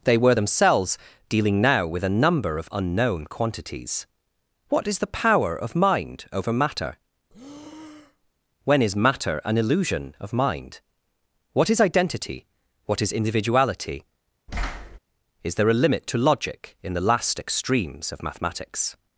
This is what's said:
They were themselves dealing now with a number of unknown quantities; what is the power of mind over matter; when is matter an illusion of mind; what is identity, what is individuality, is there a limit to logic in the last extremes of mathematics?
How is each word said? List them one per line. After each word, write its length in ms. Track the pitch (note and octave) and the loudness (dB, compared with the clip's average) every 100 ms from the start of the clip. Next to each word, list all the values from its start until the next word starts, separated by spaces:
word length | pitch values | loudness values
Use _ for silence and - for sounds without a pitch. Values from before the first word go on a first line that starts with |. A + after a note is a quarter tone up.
They 140 | - A#2 | 4 6
were 180 | B2 | 6
themselves 640 | A#2+ G#2 - G3 B2 F#2 - - - _ | 4 2 4 4 4 0 -6 -10 -20 _
dealing 340 | G#2+ G#2+ G2+ | 2 2 4
now 240 | B2 B2 | 4 2
with 180 | E2+ F2 | 0 -2
a 140 | F#2+ G#2 | 0 2
number 400 | D3+ E3+ F#2+ D#2 | 2 2 -2 -4
of 120 | - | -4
unknown 540 | G2+ F#2 F2 B2 F2 | -4 -2 0 0 -2
quantities; 800 | D2+ - A2+ G2+ - C2 B1 - - _ _ _ _ _ _ | -8 -4 -4 -4 -10 -10 -8 -10 -10 _ _ _ _ _ _
what 180 | D4 G3+ | -2 0
is 120 | G3+ | -4
the 200 | G3+ - | -4 0
power 360 | A3+ G3+ F#2+ | 2 2 2
of 200 | E2+ A2+ | -2 -4
mind 500 | E3+ G3 D3+ C2+ C2 - | 0 2 2 -4 -12 -8
over 220 | G2 G#2 | -4 -2
matter; 460 | A#2+ D3 - C#2+ C2+ _ _ _ G#3 C4+ D4 D4+ D#4 D#4 D4+ - _ _ _ _ _ | -2 -2 -2 -8 -8 _ _ _ -20 -20 -18 -18 -18 -20 -20 -20 _ _ _ _ _
when 180 | - C#3+ | 2 4
is 140 | A2 G2+ | 4 4
matter 460 | A#2+ B2+ - D2+ | 2 2 -4 -2
an 140 | - A2 | 0 0
illusion 580 | A2 F3 F3+ D#2+ C#2 - | 2 2 0 -2 -6 -12
of 220 | G#2 A#2 | -6 -2
mind; 400 | C3+ D2+ C2 - _ _ _ _ _ _ _ | -2 -2 -10 -20 _ _ _ _ _ _ _
what 180 | B2+ E3 | 0 2
is 120 | A3 | 4
identity, 640 | G3+ F#3 F3+ - - C2 _ _ _ _ - | 4 4 0 -4 -8 -12 _ _ _ _ -4
what 160 | G#2 | -2
is 100 | G#2 | 0
individuality, 920 | A2 A2 A2 G#2+ B2 C3 F#2 - C#2+ _ _ _ _ - - - - - - _ _ _ _ | 0 0 0 2 2 2 -2 -8 -10 _ _ _ _ -10 -4 -4 -6 -16 -20 _ _ _ _
is 140 | F2 E2+ | -6 0
there 140 | G#2+ | 2
a 100 | A2+ | 4
limit 260 | D3+ A2+ - | 2 0 -2
to 120 | B2 | 0
logic 600 | C#3 D3 - - - _ | 2 2 -2 -10 -18 _
in 100 | F#2+ | -6
the 140 | F2 F#2+ | -2 0
last 320 | A#2 - - | 0 -2 -6
extremes 720 | - - - B2+ D#2+ C#2 - | -6 -6 -2 -2 -2 -8 -12
of 100 | - | -8
mathematics? 760 | D#2 - E2+ - - - - - _ | -10 -6 -6 -6 -12 -8 -8 -8 _